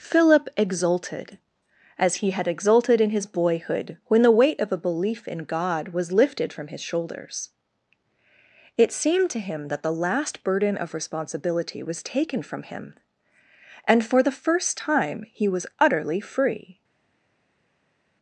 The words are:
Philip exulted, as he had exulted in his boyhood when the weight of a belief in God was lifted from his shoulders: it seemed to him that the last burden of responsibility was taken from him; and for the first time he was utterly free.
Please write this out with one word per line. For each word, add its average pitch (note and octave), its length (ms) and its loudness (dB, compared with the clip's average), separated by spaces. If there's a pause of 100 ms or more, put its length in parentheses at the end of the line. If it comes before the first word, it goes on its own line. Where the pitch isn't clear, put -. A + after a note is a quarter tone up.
Philip D#4 560 4
exulted, F3+ 800 -2 (600)
as F#3 160 2
he G3 160 -2
had F#3 160 -4
exulted G#3+ 520 4
in G#3+ 120 2
his G3+ 160 -4
boyhood E3+ 720 -2 (100)
when A3+ 160 6
the A#3+ 80 8
weight B3 280 4
of G#3 120 -4
a F#3+ 60 -2
belief F3+ 500 -4
in E3 180 -8
God E3 440 -4
was E3+ 220 -4
lifted A3+ 400 2
from D3+ 180 -12
his D3+ 120 -12
shoulders: - 720 -8 (1300)
it A3 140 4
seemed F4+ 400 0
to A3 120 -6
him D#3 240 -8
that D3 140 -6
the D#3+ 100 -2
last F3+ 500 -4
burden G3 360 0
of - 160 -6
responsibility D#3+ 880 -6
was E3 200 -8
taken C4+ 400 -4
from C#3+ 200 -10
him; - 320 -14 (920)
and A3+ 160 6
for B3+ 200 4
the C4 100 2
first - 460 -2
time G3 560 -2
he G#3 160 0
was F#3 160 -2 (140)
utterly F3 420 2
free. - 560 -4 (1400)